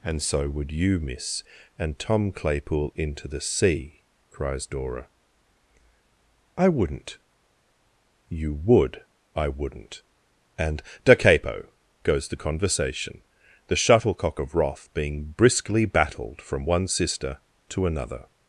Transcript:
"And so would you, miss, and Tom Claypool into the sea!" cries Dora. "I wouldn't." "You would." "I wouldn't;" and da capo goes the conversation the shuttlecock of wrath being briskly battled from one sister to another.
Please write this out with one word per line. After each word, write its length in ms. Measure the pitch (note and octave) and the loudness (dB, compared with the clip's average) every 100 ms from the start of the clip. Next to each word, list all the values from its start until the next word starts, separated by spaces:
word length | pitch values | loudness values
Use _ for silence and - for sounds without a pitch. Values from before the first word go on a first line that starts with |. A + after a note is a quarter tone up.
"And 180 | F2 D#2 | -4 -4
so 280 | - D2 C#2+ | -2 -2 -2
would 220 | C#2+ C#2+ | -4 -6
you, 280 | D#2 F#2+ F#2 | 0 0 0
miss, 440 | C#2+ B1 - - - - - - | -2 -8 -8 -10 -12 -20 -20 -8
and 220 | D#2+ C#2+ | -6 -6
Tom 320 | - A2 G2+ | -2 0 0
Claypool 600 | - E2 D2 - D2+ D2 | -2 -2 -2 -2 -2 -2
into 320 | - D#2 C#2+ C#2 | -4 -6 -6 -10
the 140 | C#2+ | -8
sea!" 640 | - - G2+ C#2+ B1+ _ _ _ _ | -6 0 2 0 -6 _ _ _ _
cries 340 | - C#2 C2+ | -8 -6 -6
Dora. 440 | - C#2 C2 B1 - _ _ _ _ _ _ _ _ _ _ _ _ _ _ - | -8 -8 -8 -8 -14 _ _ _ _ _ _ _ _ _ _ _ _ _ _ 0
"I 120 | F#3 | 2
wouldn't." 500 | D3+ F2 C2+ - - _ _ _ _ _ _ _ _ _ _ _ | 2 -2 -4 -12 -20 _ _ _ _ _ _ _ _ _ _ _
"You 280 | E2 D#2 | -6 -6
would." 480 | D2 F2+ A#2 C2 - - _ _ | -4 6 6 6 -2 -20 _ _
"I 120 | D#2+ D2 | -4 -2
wouldn't;" 540 | C#2+ C#2 B1 G#1 - _ _ _ _ _ - | -2 -8 -8 -18 -20 _ _ _ _ _ -6
and 240 | D#2+ D2+ - - | -4 -4 -10 -2
da 80 | - | 6
capo 540 | A#2+ G#2 D#2 C#2+ G1+ - _ _ _ | 8 8 6 2 -10 -14 _ _ _
goes 280 | - D2 - | 0 0 -2
the 80 | - | -8
conversation 840 | - D#2 F#2 - C2+ - - - _ _ _ _ - | -6 -2 -2 -2 -4 -6 -10 -12 _ _ _ _ -4
the 80 | |
shuttlecock 680 | F#2 - A2+ A2 F2+ E2+ - | 0 6 6 4 -2 -4 -4
of 160 | C#2 | -2
wrath 340 | E2+ D2 C#2 - | 0 0 -2 -10
being 420 | E2 D2 D2 D2+ - | -6 -6 -6 -10 4
briskly 480 | A#2+ - - G#2+ | 4 4 0 0
battled 580 | G#2+ E2 D2+ - A1+ - | 2 2 2 -2 -12 -14
from 260 | - C#2 | -8 -4
one 240 | C#2+ F2 F#2 | 0 0 0
sister 500 | - E2+ - C2+ C2+ _ _ _ | -2 -2 -4 -8 -10 _ _ _
to 180 | - F2+ | -2 -2
another. 400 | D#2 A#1 A#1+ - _ | -2 -6 -10 -14 _